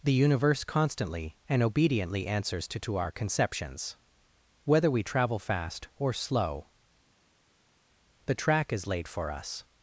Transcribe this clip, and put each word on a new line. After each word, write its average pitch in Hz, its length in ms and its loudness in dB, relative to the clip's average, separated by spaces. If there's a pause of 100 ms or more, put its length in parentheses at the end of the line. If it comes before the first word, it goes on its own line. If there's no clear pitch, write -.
The 135 200 4
universe 143 400 4
constantly 85 720 -2 (100)
and 127 140 4
obediently 107 640 2
answers 98 440 -2
to - 100 -6
to 104 160 -4
our 87 160 0
conceptions; - 880 -2 (680)
whether 156 240 4
we 120 140 2
travel 120 340 0
fast 87 580 -4
or 139 160 -2
slow, 87 540 -2 (1600)
the 135 100 0
track 156 380 0
is 98 140 -4
laid 90 200 -4
for 80 240 -6
us. - 340 -10 (180)